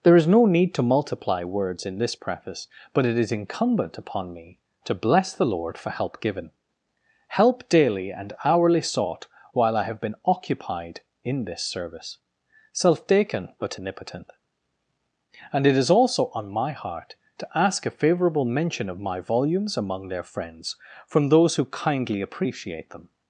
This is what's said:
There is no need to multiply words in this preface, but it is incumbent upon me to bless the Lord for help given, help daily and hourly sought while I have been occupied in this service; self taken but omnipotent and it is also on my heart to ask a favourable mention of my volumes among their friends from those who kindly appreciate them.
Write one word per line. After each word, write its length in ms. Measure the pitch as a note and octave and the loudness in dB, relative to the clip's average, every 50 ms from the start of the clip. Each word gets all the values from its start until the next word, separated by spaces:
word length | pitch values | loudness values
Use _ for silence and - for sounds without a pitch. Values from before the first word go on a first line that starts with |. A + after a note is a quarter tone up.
| - | 8
There 120 | F3 E3+ | 8 8
is 120 | F3 D#3 | 8 8
no 180 | E3 F#3+ A#3 A#3+ | 6 6 6 6
need 280 | G#3 E3+ E3+ F#3 F3+ - | 6 4 4 2 2 2
to 60 | - | 0
multiply 600 | B2 A#2+ B2+ C#3+ D3 - B2 - - G#2+ F#2+ F2+ F2 | 2 4 2 2 2 -2 -8 -6 -2 -2 -2 -2 -4
words 420 | F2+ F#2+ G2+ G2 F#2 F2+ E2+ - | -4 -4 -2 -2 -2 -4 -6 -8
in 120 | G2+ F#2+ | -8 -4
this 180 | G2 A#2+ A#2 - | -4 -4 -4 -4
preface, 540 | _ - - F2+ - _ G2+ F2+ - - _ _ - - _ _ | _ -8 -8 -8 -8 _ -14 -14 -14 -16 _ _ -20 -20 _ _
but 120 | C#3+ C3 | 0 0
it 120 | A#2+ A2+ A#2+ | 2 0 0
is 140 | A2+ G2+ | 0 0
incumbent 680 | A#2 G#2 G#2 - - - A3+ B3 A#3+ F#3 G2+ E2+ - - | -2 -6 -6 -10 -4 -2 0 2 2 0 -2 -4 -8 -14
upon 340 | - - - G2+ F#2 F2+ | -16 -8 -8 -6 -6 -6
me 260 | E2+ E2 E2 F2 F2+ _ _ _ _ _ _ | -12 -16 -18 -20 -20 _ _ _ _ _ _
to 80 | - A#2 | -6 -6
bless 400 | F#2 - A2 D3 F#3 F#3 - - | -2 2 4 4 4 2 0 -4
the 120 | - F#3 | -2 -2
Lord 320 | B2+ G2 E2 E2 E2 E2+ - | 0 0 -2 -4 -8 -10 -8
for 120 | - G#2 | -10 -10
help 300 | - - G#2 F2+ - - | -6 -6 -6 -6 -6 -6
given, 320 | - G#2+ F#2+ G2 E2+ E2+ _ _ _ _ _ _ _ _ _ _ _ _ _ _ _ _ | -6 -6 -4 -6 -12 -14 _ _ _ _ _ _ _ _ _ _ _ _ _ _ _ _
help 400 | - F#3 G#3 B3 B3 - - _ | 2 4 4 4 4 2 -2 _
daily 440 | F3+ E3 D3 A#2+ G#2 F#2+ F#2 G2 | 4 6 6 4 2 -2 -6 -6
and 220 | F2+ - G2+ G2+ - - - | -8 -10 -12 -12 -12 -2 0
hourly 380 | C#3 D#3+ F3 E3+ E3+ E3+ E3 | 2 4 4 4 4 4 2
sought 440 | - - - B2+ G#2 E2+ E2+ - - _ _ - _ - | 0 -2 -2 -2 -2 -2 -4 -10 -14 _ _ -20 _ -6
while 240 | _ B2+ A#2 A2 A2+ | _ 0 2 2 2
I 80 | G#2+ G2 | 0 -2
have 160 | A2 A2+ G2+ | -4 -6 -6
been 160 | - G#2+ A2 _ _ | -6 -8 -8 _ _
occupied 800 | F#3 F3+ - - - C3+ - - - F#2 E2+ E2+ E2+ - - _ _ _ _ _ | -2 -2 -2 -2 -6 -6 -6 -4 -8 -8 -8 -8 -12 -14 -18 _ _ _ _ _
in 220 | A#2+ C3+ C#3 A2+ | -6 -4 -4 -4
this 180 | F2+ - - - | -6 -8 -8 -8
service; 540 | - - G2 F2 E2 E2+ D#2+ - - - _ _ _ _ _ _ _ _ _ _ _ | -8 -8 -8 -10 -10 -12 -14 -16 -18 -20 _ _ _ _ _ _ _ _ _ _ _
self 360 | _ - - F3+ D#3+ - - | _ 2 2 2 2 2 2
taken 420 | - G3 G3+ G#3 G#3 - G#2 F2+ - _ | 2 2 2 2 0 -4 -8 -8 -10 _
but 220 | _ G2+ G2+ - | _ -8 -8 -8
omnipotent 500 | - F#2+ F#2+ F#2 - - - - F2+ E2 - _ _ _ _ _ _ _ _ _ _ _ _ _ _ _ _ _ _ _ _ _ - - - | -8 -10 -10 -10 -10 -14 -14 -14 -16 -16 -18 _ _ _ _ _ _ _ _ _ _ _ _ _ _ _ _ _ _ _ _ _ -20 -14 -4
and 140 | - C#3 C#3 | -2 4 4
it 120 | C#3 C3+ | 4 4
is 120 | C3 B2+ - | 4 4 4
also 420 | F3 A3+ C4 A#3+ - - B2+ - - | 6 4 4 4 2 -2 -2 -2 -4
on 160 | A#2 G#2 G2 | -8 -8 -4
my 220 | G2 A2 B2 D3 | -4 -4 -4 -4
heart 440 | C#3 - - F#2+ E2+ D#2+ - _ - _ _ _ _ | -6 -8 -10 -8 -8 -10 -12 _ -20 _ _ _ _
to 100 | - - - - | -14 -14 -6 -2
ask 300 | D#3 F3+ G3 F#3 - - | 0 0 0 -2 -4 -6
a 40 | - | -8
favourable 560 | - _ - D#3 F3 F3 F3+ F3 D3+ D3+ C3 | -4 _ 2 2 2 4 2 2 2 0 0
mention 440 | A#2+ A#2 C#3+ E3 E3+ - - A2 F#2+ | 0 0 -2 -2 -2 -4 -4 -6 -6
of 100 | F2+ F#2 | -6 -6
my 200 | G2+ G2 F2+ F#2 | -6 -6 -6 -6
volumes 580 | F2+ - A2+ A#2+ C#3 D3+ E3+ F#3+ G#3 G#3 - | -4 -2 0 0 2 2 0 -2 -2 -4 -4
among 300 | - G#2 F#2+ F#2+ F#2+ F#2+ | -4 -4 -4 -6 -8 -6
their 160 | F#2 F#2 F2+ E2+ | -8 -8 -8 -8
friends 520 | - - G2+ E2+ E2 E2 E2 E2+ - - _ - - - - - | -8 -8 -10 -10 -10 -14 -14 -12 -12 -12 _ -18 -20 -20 -20 -20
from 220 | _ - D#3 C#3+ C3+ | _ 0 0 4 6
those 260 | D3+ D#3+ E3 D#3+ - | 6 6 6 6 4
who 100 | - C3 | 0 -2
kindly 560 | - - - - D#3+ D3 C3+ B2 A2 A2 G2 | -4 -6 -4 -2 -2 -2 -2 -2 -2 -2 -4
appreciate 680 | G2 - - - F#3 - - - - G2+ E2+ D#2+ - _ | -4 -6 -4 -4 -4 -4 -4 -6 -10 -10 -10 -10 -10 _
them. 200 | - E2 E2 _ _ _ _ | -18 -20 -20 _ _ _ _